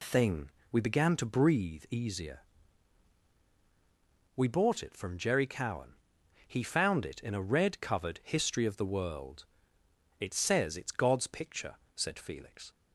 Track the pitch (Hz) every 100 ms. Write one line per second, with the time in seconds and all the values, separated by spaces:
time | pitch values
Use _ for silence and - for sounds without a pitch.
0 | - 127 113 80 69 _ _ 120 110 147
1 | 160 170 113 127 151 139 87 78 - 117
2 | 120 90 76 64 _ _ _ _ _ _
3 | _ _ _ _ _ _ _ _ _ _
4 | _ _ _ - 127 175 220 - - -
5 | 95 87 113 135 135 - 123 80 62 -
6 | _ _ _ _ - 127 110 160 196 180
7 | 85 - - 101 95 143 196 - - 95
8 | 85 - - 160 - - 113 95 98 98
9 | 90 73 67 69 - _ _ _ _ _
10 | _ _ 98 - - 190 82 80 - -
11 | 127 127 - - 165 - - - _ -
12 | - 76 - 73 - - - _ _